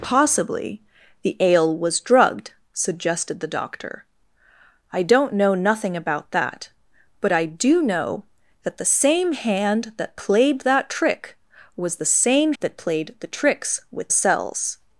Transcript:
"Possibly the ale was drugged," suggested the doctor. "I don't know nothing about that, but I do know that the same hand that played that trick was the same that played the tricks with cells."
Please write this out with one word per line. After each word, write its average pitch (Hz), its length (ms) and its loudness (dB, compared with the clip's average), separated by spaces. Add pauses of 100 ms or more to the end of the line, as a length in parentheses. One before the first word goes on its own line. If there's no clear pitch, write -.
"Possibly - 800 0 (400)
the - 180 -2
ale 165 380 4
was 165 220 -2
drugged," - 540 2 (200)
suggested - 680 -6
the 160 140 -8
doctor. - 540 -10 (840)
"I 185 120 -2
don't 254 280 4
know 202 220 2
nothing 190 420 0
about 160 360 -4
that, - 400 -4 (480)
but 202 120 0
I 165 140 2
do 247 380 2
know 196 400 -2 (400)
that - 140 -6
the - 180 0
same 339 380 2
hand 214 640 -2
that - 180 -8
played 262 460 2
that 262 280 0
trick - 480 -4 (380)
was 175 220 -4
the - 180 0
same 294 440 2
that - 180 -6
played 160 420 -4
the 170 80 -12
tricks - 600 -2
with - 220 -10
cells." - 680 -2 (200)